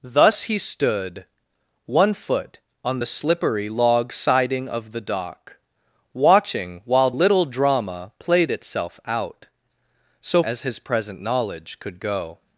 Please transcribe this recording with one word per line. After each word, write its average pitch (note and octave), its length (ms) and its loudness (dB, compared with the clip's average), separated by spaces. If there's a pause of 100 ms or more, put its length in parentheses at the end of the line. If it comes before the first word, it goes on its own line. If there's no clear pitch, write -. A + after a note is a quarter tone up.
Thus D3 400 4
he G#3+ 140 -4
stood, F#2+ 680 -2 (600)
one F#3 280 2
foot - 460 -4 (240)
on C3 160 -4
the A#2+ 80 -4
slippery C3+ 640 -2
log A#2+ 440 2
siding C3 560 0
of A2+ 240 -8
the A#2 80 -6
dock, F#2+ 560 -8 (560)
watching B2 720 2
while B2+ 260 4
little F3+ 340 2
drama A#2+ 720 -2
played E3+ 320 2
itself - 540 -4
out, A2+ 420 -6 (760)
so F3 220 2
as A#2+ 220 -2
his B2 160 -4
present G#2 420 -4
knowledge G#2 580 -4
could F#2+ 220 -12
go. F#2+ 380 -4 (180)